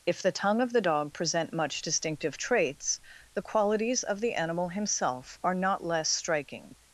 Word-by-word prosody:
If 175 -1 0
the 185 - +3
tongue 205 +6 +2
of 255 -1 0
the 240 - +5
dog 150 -5 +1
present 165 -2 0
much 155 -4 -2
distinctive 155 -2 -1
traits, 245 - +1 0.3
the - - -3
qualities 220 +3 +2
of 205 -1 -3
the 235 0 0
animal 165 +2 -1
himself 180 -10 -1
are 180 +1 +2
not 190 +1 0
less 165 -2 0
striking. 150 -6 -1
175 Hz, 175 wpm, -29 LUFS, 160-205 Hz, 0.3 s, the